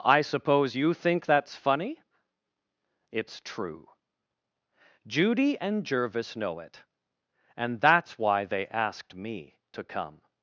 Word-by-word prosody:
I 145 - +7
suppose 140 -2 +2
you 155 +6 +3
think 175 -1 0
that's 145 -2 +3
funny? 170 - -1 1.1
It's - - -6
true. - - -9 1.2
Judy 265 +6 +3
and 205 +3 -2
Jervis 120 - -3
know 85 -6 -5
it, 80 - -19 0.7
and 120 -1 -4
that's 165 +3 +6
why 100 -3 +2
they 95 0 -3
asked 110 -4 -4
me 95 - -11
to - - -10
come. - - -9
135 Hz, 120 wpm, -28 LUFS, 110-170 Hz, 1.2 s, I